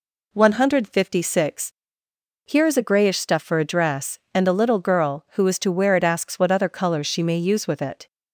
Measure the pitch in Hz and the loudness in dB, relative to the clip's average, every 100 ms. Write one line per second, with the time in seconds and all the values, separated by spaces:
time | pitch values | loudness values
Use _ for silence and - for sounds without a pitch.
0 | _ _ _ 208 214 208 269 285 208 - | _ _ _ 2 4 4 2 2 0 -2
1 | 185 185 170 185 147 - - _ _ _ | 0 -2 -2 -2 -2 -6 -14 _ _ _
2 | _ _ _ _ _ 285 320 269 220 202 | _ _ _ _ _ 0 2 0 2 2
3 | 202 185 - 160 - 160 156 175 165 135 | 2 0 -2 -2 0 -2 0 0 0 -2
4 | - - _ 190 185 185 233 220 185 185 | -8 -12 _ 0 0 2 2 0 0 0
5 | 151 143 _ - 190 185 202 175 196 180 | 0 -4 _ -2 0 0 -4 0 2 2
6 | 175 170 - - 180 190 185 - 180 160 | 2 -2 -8 -2 0 0 -2 -4 -4 -2
7 | 147 - 170 170 175 208 - 147 135 - | -4 -4 -2 -2 -2 -2 -4 -6 -6 -10
8 | - _ _ | -20 _ _